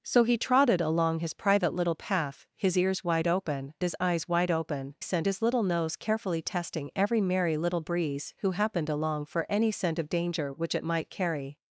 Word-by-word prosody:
So 245 - +5
he 240 +1 +3
trotted 250 -5 +4
along 165 0 +1
his 165 -1 -4
private 200 -4 +3
little 175 -1 0
path, 160 -5 -3
his 185 -2 0
ears 190 +1 +2
wide 165 -1 +1
open, 155 -5 -1
his 175 - -1
eyes 175 -2 0
wide 175 +1 +2
open, 145 -4 -2
scent 175 0 0
his 195 -1 0
little 230 -1 +2
nose 170 -3 0
carefully 210 -6 -1
testing 165 -4 -4
every 210 +3 +2
Merry 180 -4 +1
Little 175 +2 0
Breeze 155 -4 -3
who 195 - +1
happened 185 -5 -1
along 150 0 -1
for 165 +2 -2
any 215 +2 +2
scent 175 -4 -1
of 155 -2 -3
danger 170 -5 -1
which 165 +3 -3
it - - -2
might 165 -1 -2
carry. 145 -6 -3
170 Hz, 195 wpm, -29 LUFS, 160-190 Hz, -, So